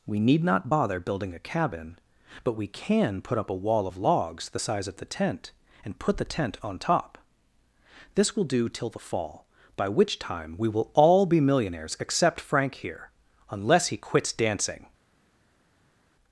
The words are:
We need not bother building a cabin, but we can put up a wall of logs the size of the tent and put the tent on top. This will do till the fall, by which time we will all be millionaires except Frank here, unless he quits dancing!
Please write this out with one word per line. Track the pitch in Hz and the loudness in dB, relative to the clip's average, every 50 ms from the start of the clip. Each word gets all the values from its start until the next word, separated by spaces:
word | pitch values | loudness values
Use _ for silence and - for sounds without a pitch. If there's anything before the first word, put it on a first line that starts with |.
| _ | _
We | - 107 104 | -2 0 2
need | 107 123 143 160 165 | 4 4 4 4 4
not | 180 185 185 - 120 | 2 0 0 0 0
bother | 151 151 131 101 92 90 | 0 2 2 0 -2 -4
building | 87 107 101 98 101 95 85 | -2 -4 -4 -4 -4 -8 -8
a | 82 | -12
cabin, | - - - 165 160 143 87 82 80 80 85 - _ _ _ _ _ - - - | -12 -6 -2 -2 -2 -2 -4 -8 -12 -14 -16 -20 _ _ _ _ _ -20 -20 -4
but | - 131 | -4 -4
we | 113 107 104 | -2 -2 -6
can | - - - - - 214 220 196 117 98 95 | -8 -8 -12 -2 0 2 2 2 0 -2 -4
put | - - 123 110 | -4 -2 -2 -2
up | 98 - | -2 -2
a | 98 92 | -6 -2
wall | 95 107 113 110 95 | 0 2 2 2 0
of | 92 87 | -2 -4
logs | 92 104 143 175 139 90 82 - - - - | -2 0 2 2 2 0 -4 -6 -12 -14 -10
the | - | -8
size | 117 - - 110 101 95 | -6 -4 -4 -4 -4 -4
of | 98 92 | -6 -8
the | - - | -10 -12
tent | - - - 196 180 - - - - _ _ _ _ _ - - | -12 -4 -2 -2 -2 -2 -4 -10 -18 _ _ _ _ _ -14 -12
and | 104 - _ | -12 -10 _
put | - - 196 | -2 -2 -2
the | - 120 | -2 -4
tent | - - - 151 104 - - | -4 -2 -4 -4 -4 -4 -8
on | - 107 92 87 | -10 -10 -8 -6
top. | - - 175 151 - - - - _ _ _ _ _ _ _ _ _ _ _ _ _ _ - - - - _ | 0 2 2 2 0 -6 -20 -20 _ _ _ _ _ _ _ _ _ _ _ _ _ _ -20 -20 -20 -2 _
This | - 202 - - | 0 0 2 2
will | 220 190 | -2 0
do | 127 135 123 117 110 | 2 2 2 2 0
till | - - 123 113 | -2 -6 -8 -6
the | - - | -8 -10
fall, | - - - 95 82 76 - - _ _ _ _ - _ _ | -10 -6 -4 -4 -4 -6 -10 -16 _ _ _ _ -20 _ _
by | - 101 98 | -2 -2 2
which | 104 151 208 - - - | 4 4 4 4 2 -8
time | - - 90 85 80 78 82 | -6 -8 -8 -8 -8 -10 -4
we | 90 113 113 | -2 -2 0
will | 104 107 117 - _ | 0 0 -2 2 _
all | 151 147 165 180 190 202 | 6 8 8 8 6 6
be | 170 170 165 | 4 4 4
millionaires | 143 135 139 135 110 92 85 80 80 80 - - | 6 4 4 2 2 0 -4 -8 -8 -10 -8 -8
except | - - - - 175 165 - - | -6 -4 0 2 2 2 2 -2
Frank | - - - 139 135 131 - | -6 0 0 0 0 0 -6
here, | - - 90 80 - - - _ _ _ _ _ _ _ - | -8 -10 -10 -10 -10 -16 -20 _ _ _ _ _ _ _ -12
unless | - 101 98 113 160 175 - | -8 -4 2 4 4 4 4
he | - 117 | 0 -6
quits | - - - - 147 - - - | -8 -8 0 0 0 0 0 -2
dancing! | - 117 110 104 98 - - 82 - - - _ _ _ _ _ _ _ _ _ _ _ _ _ _ _ _ _ _ _ _ _ _ _ _ _ _ _ _ | 0 0 0 2 -2 -4 -6 -6 -12 -16 -20 _ _ _ _ _ _ _ _ _ _ _ _ _ _ _ _ _ _ _ _ _ _ _ _ _ _ _ _